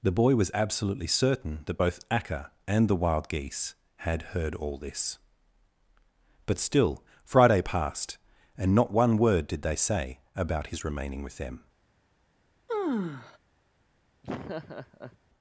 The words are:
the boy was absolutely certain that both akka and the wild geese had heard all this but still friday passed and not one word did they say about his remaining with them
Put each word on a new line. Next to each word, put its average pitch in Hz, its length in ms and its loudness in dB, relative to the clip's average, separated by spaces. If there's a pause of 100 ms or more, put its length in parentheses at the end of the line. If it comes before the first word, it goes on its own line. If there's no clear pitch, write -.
the 104 80 2
boy 117 240 4
was 104 200 2
absolutely 101 500 -2
certain 85 600 0
that 87 120 -4
both 87 340 0
akka - 440 -4 (160)
and 107 180 4
the 98 80 2
wild 82 340 0
geese - 460 -8 (220)
had 82 340 -6
heard 78 240 -4
all 73 240 -6
this - 400 -10 (1300)
but 95 120 0
still 98 440 2 (220)
friday 117 380 6
passed - 580 -4 (360)
and 95 200 2
not 117 160 4
one 113 260 4
word 101 300 4
did 78 160 -6
they 80 120 -2
say 71 440 -4 (160)
about 80 320 -4
his - 160 -10
remaining 69 400 -6
with - 140 -12
them 64 260 -10 (3750)